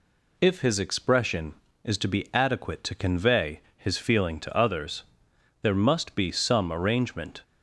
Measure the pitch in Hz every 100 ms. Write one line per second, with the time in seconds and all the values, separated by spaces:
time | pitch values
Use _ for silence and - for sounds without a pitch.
0 | _ _ _ _ 185 180 127 101 92 -
1 | - 127 117 87 78 - _ _ - 101
2 | 101 98 - 120 131 113 - 80 - -
3 | 92 87 110 120 78 76 _ _ 101 -
4 | - 110 90 80 - - 117 85 73 -
5 | - _ _ _ _ _ 110 98 110 165
6 | - - 90 - - 120 87 82 95 120
7 | 120 - 78 - _ _